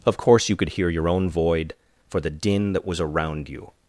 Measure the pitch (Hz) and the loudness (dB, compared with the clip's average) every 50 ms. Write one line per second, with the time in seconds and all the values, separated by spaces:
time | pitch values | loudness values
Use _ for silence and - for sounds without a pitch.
0 | - 117 104 - - 127 120 113 - - 101 - 98 78 - - 92 87 82 82 | 2 0 0 2 6 6 6 6 6 0 0 0 -2 -4 -2 -2 -2 0 0 0
1 | 80 85 90 95 95 90 78 85 82 85 82 80 80 78 - _ _ _ _ _ | 0 2 2 2 0 0 0 0 0 2 2 0 -2 -6 -10 _ _ _ _ _
2 | _ _ - 95 76 82 76 78 - 104 101 101 101 101 95 92 - 95 87 85 | _ _ -6 -4 -4 -4 -6 -2 -2 0 0 0 0 0 -2 -2 -4 -4 -4 -4
3 | 85 76 76 80 80 80 78 78 73 67 67 69 69 - _ _ _ | -4 -2 0 -2 -2 -2 -4 -6 -8 -10 -12 -14 -16 -18 _ _ _